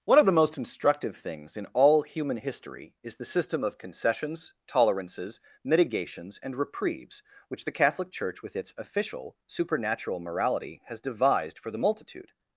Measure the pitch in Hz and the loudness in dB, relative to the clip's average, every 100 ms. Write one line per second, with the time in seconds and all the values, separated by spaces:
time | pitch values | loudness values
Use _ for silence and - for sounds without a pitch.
0 | - 277 202 170 156 151 117 - 143 143 | 8 6 8 6 4 2 -8 0 2 2
1 | 113 92 92 78 76 107 98 123 139 151 | -4 -6 -10 -10 -10 -12 -4 6 6 6
2 | 143 156 143 117 131 - 73 64 80 _ | 2 -6 -4 -4 -6 -8 -12 -14 -16 _
3 | 117 - 120 175 151 151 107 - 101 - | -14 -8 -2 -2 -2 -2 -2 -6 -16 -2
4 | 117 113 151 160 - _ - 135 113 95 | 0 0 -6 -8 -12 _ -2 4 4 4
5 | 90 - 95 - _ _ 131 160 151 107 | -4 -8 -8 -10 _ _ 2 4 4 0
6 | 87 - 87 - 135 127 143 - 196 80 | -4 -10 -12 -12 -10 -6 -6 -4 -4 -6
7 | 62 - _ - _ 131 - - 147 156 | -12 -18 _ -20 _ -8 -8 2 2 2
8 | 180 - 95 - 104 98 - - 107 202 | -8 -4 -6 -6 -8 -8 -8 -12 -6 -4
9 | 208 65 65 _ _ - 165 143 107 113 | -4 -8 -12 _ _ -6 -2 -2 -2 -4
10 | - 90 85 87 117 104 73 82 - 117 | -4 -6 -4 -2 0 -2 -6 -14 -14 -8
11 | 135 107 131 104 80 - 113 107 180 - | -8 2 2 4 -2 -10 -10 -2 0 -2
12 | - - - _ _ | -10 -16 -18 _ _